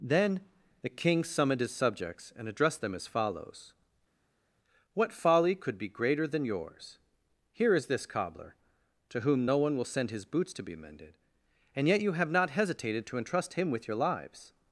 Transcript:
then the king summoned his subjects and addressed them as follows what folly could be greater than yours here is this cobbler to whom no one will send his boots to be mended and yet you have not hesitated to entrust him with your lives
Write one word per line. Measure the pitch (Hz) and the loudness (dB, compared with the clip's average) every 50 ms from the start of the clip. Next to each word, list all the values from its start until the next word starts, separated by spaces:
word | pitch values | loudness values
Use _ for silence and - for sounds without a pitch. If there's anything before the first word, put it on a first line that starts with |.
then | - 120 147 175 208 208 190 185 - - _ _ _ _ _ _ | 2 4 4 4 4 2 0 -2 -6 -12 _ _ _ _ _ _
the | - 123 | -8 -8
king | - - - 170 170 165 165 | -8 0 2 4 4 4 0
summoned | - - - 147 135 135 120 | 0 0 2 2 2 4 2
his | 123 113 | 0 -4
subjects | - - 131 120 104 - 92 85 87 - - - - | 0 0 0 0 0 0 -8 -8 -8 -12 -18 -20 -14
and | - 113 | -10 -10
addressed | 110 104 - 143 160 - - | -10 0 2 2 2 2 -2
them | - 104 92 | -6 -6 -6
as | 87 - | -6 -10
follows | - - 117 110 107 90 78 - - - - - - _ _ _ _ _ _ _ _ _ _ _ _ _ _ _ _ _ _ _ _ _ _ _ _ | -4 -2 0 0 0 -2 -6 -10 -14 -16 -18 -20 -20 _ _ _ _ _ _ _ _ _ _ _ _ _ _ _ _ _ _ _ _ _ _ _ _
what | _ 190 226 226 | _ 0 0 0
folly | - - - 170 165 170 170 180 196 | 0 2 4 6 6 8 6 4 2
could | 185 - 143 110 | 0 -2 -6 -4
be | 95 107 95 | -4 -8 -8
greater | _ - 117 123 147 147 160 147 | _ 0 2 2 2 2 0 -2
than | 147 156 139 | -2 -2 -2
yours | 117 104 90 80 - - - - - - _ _ _ _ _ _ _ _ _ _ _ | -2 -2 -4 -4 -8 -12 -18 -20 -20 -20 _ _ _ _ _ _ _ _ _ _ _
here | _ - 226 240 190 | _ 0 4 4 4
is | 160 127 | 4 2
this | - 131 113 - | 0 -2 -2 -2
cobbler | - - 113 95 85 80 85 82 85 - _ _ _ _ _ _ _ _ _ _ _ | -4 -4 -4 -4 -4 -8 -14 -18 -18 -20 _ _ _ _ _ _ _ _ _ _ _
to | - 123 | -8 -2
whom | 110 143 143 127 123 | 2 2 2 4 4
no | 123 139 | 2 2
one | 143 147 151 147 127 | 2 2 2 0 -2
will | 120 - | -4 -2
send | - 139 127 104 | -2 -4 -2 -2
his | 113 107 95 | -4 -8 -8
boots | _ - 160 180 - | _ -2 -2 -2 -2
to | - - | -6 -12
be | 98 92 85 | -12 -12 -12
mended | 80 78 76 76 76 73 78 - _ _ _ _ _ _ _ _ _ _ _ _ | -12 -14 -16 -16 -18 -18 -20 -20 _ _ _ _ _ _ _ _ _ _ _ _
and | 135 139 156 | 0 2 4
yet | 202 208 | 4 4
you | 208 208 | 2 0
have | 165 165 180 151 | 0 0 -2 2
not | 165 185 185 151 | 2 2 0 2
hesitated | 131 202 214 180 147 - - 113 107 113 110 | 0 0 0 0 -2 -4 -4 -2 -2 -2 -4
to | - - | -4 -6
entrust | 123 113 - - 180 - - - | -6 -4 -2 -2 -2 -2 -2 -4
him | 165 185 165 | -2 0 0
with | 123 113 - | -2 -2 -2
your | - 107 | -4 -2
lives | 110 143 175 160 92 71 67 - - - - _ _ _ _ | 0 0 0 0 -4 -6 -12 -18 -20 -20 -20 _ _ _ _